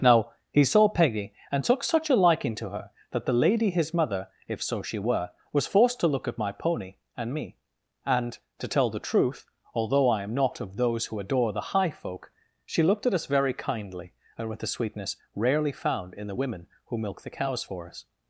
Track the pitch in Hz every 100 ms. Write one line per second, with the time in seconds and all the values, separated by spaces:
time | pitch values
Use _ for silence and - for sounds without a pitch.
0 | 127 117 110 _ _ 147 139 208 214 -
1 | 127 107 101 _ - 143 - 247 - 320
2 | 311 247 175 160 127 107 104 95 101 _
3 | _ 123 - 120 156 226 220 170 151 170
4 | 143 95 95 _ - 107 - 110 - 107
5 | 104 107 90 _ _ 147 - 196 233 -
6 | 165 139 - 120 104 - 165 156 92 -
7 | _ - 113 147 107 - _ _ _ _
8 | 139 123 120 - _ _ 110 143 120 101
9 | - 214 131 - _ _ _ 117 110 139
10 | 131 110 101 123 131 - 104 98 123 117
11 | - 107 95 131 117 101 - 196 185 -
12 | 98 92 - _ _ _ - - 160 214
13 | 254 190 - 139 135 127 - 113 101 90
14 | 90 _ _ - 113 110 110 - 113 107
15 | 98 - _ - 120 151 151 - 156 123
16 | 90 101 104 101 135 90 87 _ _ 113
17 | 107 95 - - 139 127 - 92 87 -
18 | - _